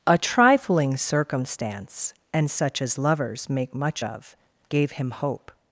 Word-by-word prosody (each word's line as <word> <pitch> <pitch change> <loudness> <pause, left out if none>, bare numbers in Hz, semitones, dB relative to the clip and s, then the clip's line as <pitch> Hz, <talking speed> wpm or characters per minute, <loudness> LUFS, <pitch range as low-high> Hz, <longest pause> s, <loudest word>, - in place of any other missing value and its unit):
A 170 - +8
trifling 190 - +5
circumstance, 130 -8 -3 0.2
and 155 -2 +2
such 140 -2 -1
as 130 -2 -2
lovers 140 -4 -1
make 130 -1 -3
much 145 0 -3
of, 110 -2 -9 0.3
gave 145 0 +1
him 135 -5 -5
hope. 130 +4 -6
140 Hz, 135 wpm, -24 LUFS, 130-155 Hz, 0.3 s, A